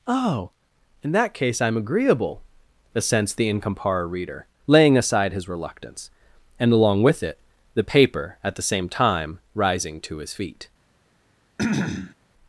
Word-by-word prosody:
"Oh! 235 - -1 0.5
in 145 - -4
that 220 +2 +1
case 125 -3 -1
I'm 115 -1 +1
agreeable," 180 - 0 0.5
assents 105 -3 +1
the 110 -3 0
incompara 95 -4 -3
reader, 90 0 -9 0.2
laying 150 -2 +8
aside 100 -5 +1
his 95 -2 -8
reluctance, 85 -1 -11 0.5
and 120 -1 +4
along 110 -2 +4
with 150 +4 +4
it - - -7 0.4
the - - +1
paper - - +2
at - - -5
the - - -10
same 95 -4 -1
time 80 -1 0
rising 80 0 -1
to 80 0 -11
his 75 - -10
feet. - - -10
110 Hz, 135 wpm, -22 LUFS, 90-140 Hz, 0.5 s, laying